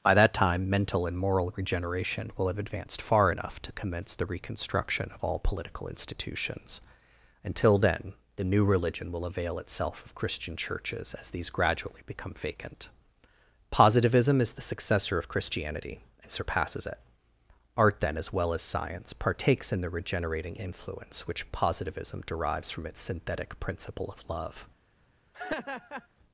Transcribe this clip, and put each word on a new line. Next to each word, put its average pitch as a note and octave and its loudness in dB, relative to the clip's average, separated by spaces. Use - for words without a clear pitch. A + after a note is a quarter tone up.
By G2 6
that G#2 8
time F#2 2
mental G2 2
and E2+ -4
moral F#2 2
regeneration F#2 -2
will F#2+ 0
have F#2 0
advanced G2 -6
far G2+ 6
enough - -4
to - -12
commence F2+ -4
the F2 -2
reconstruction - -4
of - -10
all E2+ -2
political - -2
institutions. - -6
Until G#2 6
then F#2+ 2
the G2+ -2
new G2+ 6
religion F2+ 2
will E2+ -4
avail F2 -4
itself - -2
of - -20
Christian - -4
churches - -6
as - -4
these F2 -4
gradually - 0
become - -10
vacant. - -8
Positivism A#2+ 6
is A#2 2
the - -4
successor - 2
of - -4
Christianity, - -2
and - -10
surpasses - -2
it - -8
Art G#2+ 6
then, D2+ 0
as D#2+ -4
well F2 0
as E2 0
Science, E2 0
partakes - 2
in F#2+ 0
the F2 -4
regenerating E2+ -4
influence - -8
which - -6
Positivism F2 0
derives E2 -2
from D#2+ -6
its - -4
synthetic - -4
principle - -6
of - -18
Love. E2 -6